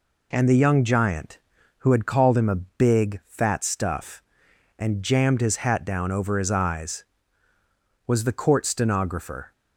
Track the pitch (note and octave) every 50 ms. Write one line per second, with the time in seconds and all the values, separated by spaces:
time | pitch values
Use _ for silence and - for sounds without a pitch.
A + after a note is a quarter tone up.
0 | _ _ _ _ _ _ - B2 B2+ B2+ B2+ B2+ C#3 C#3+ D3 C#3 B2 A2+ B2 A#2+
1 | A#2 G#2 E2+ D#2 - - - _ _ _ _ _ _ _ _ _ - C3+ B2+ A#2
2 | G#2+ - - C3+ C3 C3 A#2+ B2 A2+ G#2+ G2 F2 F2+ _ _ _ B2+ A#2+ A#2 A2+
3 | A2 G#2 G2+ G2 _ _ - - A#2 G#2+ G2 - - - - _ A2+ F#2 D#2 -
4 | - - - - _ _ _ _ _ _ _ _ _ _ _ - A2 A2 G#2+ G2+
5 | F#2+ - C3 C3 C3 C3+ C3+ A#2 A#2+ A2 - - - B2+ A2+ F#2 E2 G2 G2 F2+
6 | F2+ F#2 F#2+ G2+ G2 G2 G2+ G2+ F#2+ F#2 G#2 F#2+ F#2 F2 E2 D#2+ D#2+ - - -
7 | _ _ _ _ _ _ _ _ _ _ _ _ _ _ _ _ _ _ _ _
8 | _ - B2 A2+ A2 B2+ A#2 - - D#3+ C#3+ C3 - - - - A#2+ A2+ G#2 F#2+
9 | F#2+ E2+ F2 F2 - - C#2 C2 - - _ _ _ _ _